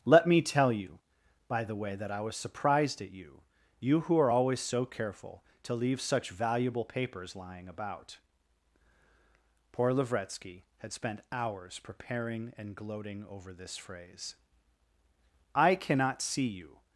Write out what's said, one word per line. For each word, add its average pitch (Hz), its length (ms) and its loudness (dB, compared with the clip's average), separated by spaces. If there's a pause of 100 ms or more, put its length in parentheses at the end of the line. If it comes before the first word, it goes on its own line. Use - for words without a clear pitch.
Let 160 200 10
me 170 160 6
tell 135 300 4
you 95 280 -6 (480)
by 117 180 -2
the 107 100 -6
way, 101 220 -6
that 101 140 -6
I 101 100 -6
was 107 160 -6
surprised 143 640 0
at 98 100 -12
you; 80 300 -18 (400)
you, 143 200 2
who 165 160 2
are 139 140 6
always 123 320 4
so 123 240 -2
careful, 98 580 -8 (200)
to 127 100 -6
leave 123 260 0
such - 300 0
valuable 117 560 0
papers 120 500 -6
lying 90 320 -14
about." 92 520 -10 (1500)
(Poor 123 180 2
Lavretsky 107 720 -2 (140)
had - 160 -12
spent 107 300 -6 (100)
hours 104 480 -6
preparing 117 800 -6
and 104 160 -10
gloating 104 520 -10
over 95 260 -14
this 92 240 -14
phrase.) 90 580 -14 (1200)
"I 170 200 8
cannot 135 460 2
see - 260 -2
you 87 320 -8 (160)